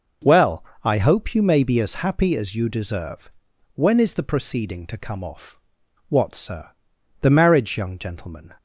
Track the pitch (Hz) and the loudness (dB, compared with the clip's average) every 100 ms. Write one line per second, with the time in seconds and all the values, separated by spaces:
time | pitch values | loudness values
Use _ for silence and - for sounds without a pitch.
0 | _ _ 131 175 131 82 - - 113 107 | _ _ 4 4 4 -2 -14 -6 -2 2
1 | 101 208 - 220 196 151 127 120 107 - | 2 2 0 0 2 2 2 0 0 -2
2 | 190 185 190 135 101 110 117 113 104 98 | -4 -2 -2 -2 -4 -4 -4 -4 -4 -6
3 | 78 - - _ _ _ _ - 165 233 | -8 -14 -20 _ _ _ _ -2 2 4
4 | 220 - 147 139 - 127 101 90 85 107 | 2 -2 -4 -4 -2 -6 -6 -10 -12 -12
5 | - 98 90 69 - _ _ _ _ _ | -10 -10 -10 -14 -20 _ _ _ _ _
6 | _ 139 107 - - 85 - _ _ _ | _ 0 0 -4 -6 -10 -14 _ _ _
7 | _ _ 139 143 170 160 107 - 92 90 | _ _ 4 6 6 4 2 -6 -6 -8
8 | 92 87 90 80 82 - | -10 -10 -12 -16 -18 -20